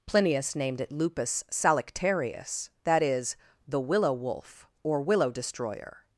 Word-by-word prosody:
Plinius 160 -10 +3
named 130 -3 -2
it - - -6
Lupus 155 -5 -1
salictarius, - - +1
that 160 -1 +5
is, 125 -4 0 0.3
the 140 - -1
willow 165 +5 +3
wolf 125 0 -8 0.2
or 150 -2 +1
willow 200 -4 +3
destroyer. 125 0 -7
140 Hz, 125 wpm, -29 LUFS, 130-165 Hz, 0.3 s, that